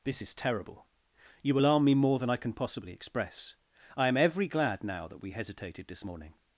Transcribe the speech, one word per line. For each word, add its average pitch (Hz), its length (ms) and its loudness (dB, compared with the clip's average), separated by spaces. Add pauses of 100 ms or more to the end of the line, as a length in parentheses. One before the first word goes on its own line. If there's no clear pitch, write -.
This 131 200 -4
is 101 140 -10
terrible. - 520 -4 (560)
You 139 160 2
alarm 147 280 6
me 139 100 8
more 135 240 4
than 123 100 -2
I 123 80 2
can 117 160 -4
possibly 107 400 -6
express. - 640 -8 (400)
I 131 120 4
am 127 80 4
every 170 300 4
glad 139 380 0
now 90 240 -6
that - 140 -14
we 98 80 -8
hesitated 98 580 -10
this - 160 -12
morning." 80 320 -12 (240)